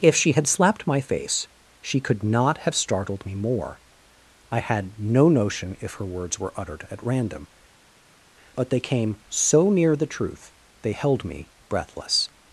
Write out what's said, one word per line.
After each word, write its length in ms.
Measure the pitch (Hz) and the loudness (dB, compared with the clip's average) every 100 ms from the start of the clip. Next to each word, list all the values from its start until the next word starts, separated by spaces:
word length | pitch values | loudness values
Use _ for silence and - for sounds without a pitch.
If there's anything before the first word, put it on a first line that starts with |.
If 140 | 165 | 6
she 160 | 143 165 | 6 2
had 160 | 147 147 | 2 0
slapped 400 | - 185 214 - | 2 2 2 -2
my 120 | 139 | -2
face 480 | - 82 69 - - _ _ _ | -2 -4 -4 -6 -6 _ _ _
she 220 | - 135 | -4 -4
could 220 | - 113 | 0 0
not 360 | 107 117 131 - | 2 2 2 0
have 160 | - | -2
startled 540 | - - 95 98 98 | -2 -2 -2 -2 -8
me 80 | 101 | -8
more. 480 | 98 107 120 67 - _ _ _ _ _ _ _ | -4 -2 -2 -4 -12 _ _ _ _ _ _ _
I 80 | 117 | -4
had 380 | - 110 95 107 | -2 -2 -4 -6
no 280 | 107 123 160 | 2 6 6
notion 480 | 143 104 - 92 95 | 6 2 -2 -8 -8
if 140 | 107 | -10
her 100 | - | -8
words 340 | 98 90 90 - | -8 -6 -6 -6
were 140 | 95 | -6
uttered 320 | - 98 76 - | -6 -10 -12 -14
at 140 | 101 | -8
random, 460 | 120 131 110 - 73 _ _ _ _ _ _ _ _ _ - - | -4 -2 -2 -6 -16 _ _ _ _ _ _ _ _ _ -12 -6
but 140 | 127 | -2
they 100 | 131 | -2
came 380 | - 127 110 101 - | 0 0 0 -4 -8
so 400 | - - 151 190 | -4 4 4 4
near 260 | 196 165 147 | 4 4 2
the 100 | 151 | -2
truth 480 | - 92 90 - _ _ _ | -4 -6 -6 -20 _ _ _
they 120 | 113 | -6
held 300 | 101 143 127 | -2 0 0
me 260 | 92 73 78 _ _ | -2 -10 -14 _ _
breathless. 600 | 98 80 - - - - _ _ | -4 -4 -12 -2 0 0 _ _